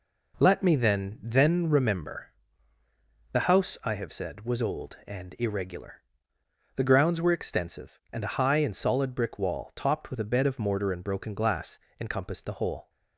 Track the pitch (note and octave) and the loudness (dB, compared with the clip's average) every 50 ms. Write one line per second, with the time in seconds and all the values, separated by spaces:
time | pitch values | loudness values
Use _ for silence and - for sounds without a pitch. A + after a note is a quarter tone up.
0 | _ _ _ _ _ _ _ - C3+ F3+ G3 - - F#3 D#3+ C3 A#2+ A2 G#2 G2 | _ _ _ _ _ _ _ 4 4 4 4 4 4 2 4 4 4 4 4 2
1 | F#2+ G2 A2 - - A2+ A2 C3 C#3+ D#3 F3 F3 E3+ D#3+ D3+ C#3 C3 A#2 G2+ F2+ | -2 -6 -8 -8 -8 0 4 4 6 6 4 2 2 4 4 4 4 2 0 0
2 | D2 - - - - _ _ _ _ _ _ _ _ _ _ _ _ _ _ _ | -4 -8 -10 -12 -14 _ _ _ _ _ _ _ _ _ _ _ _ _ _ _
3 | _ _ _ _ _ _ - B2 - - F3+ G3 F#3 - - - - A#2 G#2+ G2 | _ _ _ _ _ _ -2 0 4 4 4 4 4 0 -8 -6 -4 -4 -4 -4
4 | G2 D#2+ - - F2+ E2 D2 - G#2+ A#2 B2 A2+ A#2+ G2+ F2 D2 C#2+ - - - | -6 -10 -8 -8 -8 -8 -8 -8 -4 -4 -2 0 0 -2 -2 -4 -8 -10 -14 -18
5 | - - G2+ F#2+ F#2 F2+ - - A#2 A2 G#2 G2 F#2 F#2 F2+ D#2 A#1 - - _ | -14 -12 -10 -10 -10 -12 -6 -4 -4 -2 -2 -4 -6 -6 -8 -12 -12 -14 -20 _
6 | _ _ _ _ _ _ _ _ _ _ _ _ _ _ _ - - B2+ C3 C3+ | _ _ _ _ _ _ _ _ _ _ _ _ _ _ _ -2 4 6 6 6
7 | D3+ E3+ F3 E3 E3 F3 E3+ E3+ - - - G2 F2 F2 - - C2+ - _ _ | 6 4 0 0 0 0 0 0 -4 -4 -2 -4 -4 -4 -8 -12 -12 -16 _ _
8 | _ _ - A2+ G#2+ G#2 - - C3 C3 C#3+ D#3 D3+ B2 F#2+ - - A2+ A2+ C3+ | _ _ -8 -6 -6 -4 -2 0 2 2 2 2 0 0 -2 -2 0 0 2 2
9 | C#3 C3 B2 B2 A#2+ A2 - - G2 F2+ E2 C#2 - - _ - - C3+ D3+ - | 0 -2 -2 -2 -4 -4 -2 -2 -2 -2 -2 -4 -8 -10 _ -4 0 0 0 0
10 | - - C3+ A2+ G#2+ G#2 B2 B2+ C#3 C#3+ C3 - G#2+ G2+ G2 G2 G2+ G2 F#2 F2 | -4 -10 -6 -6 -2 0 0 2 2 0 0 0 0 0 0 2 0 0 -2 -2
11 | F2+ G2+ G2 F#2+ - A2+ G2+ G2+ A2 A2 F#2+ D2+ - - - - _ _ _ _ | -2 -4 -4 -2 -4 -6 -4 0 0 0 0 0 -4 -10 -12 -12 _ _ _ _
12 | A2+ A2 - G2+ F#2 - F#2+ - - - G2+ - A2 F#2 D2+ - - _ _ _ | -8 -6 -4 -6 -4 -6 -8 -8 -6 -10 -4 -2 -2 -2 -2 -6 -10 _ _ _
13 | _ _ _ | _ _ _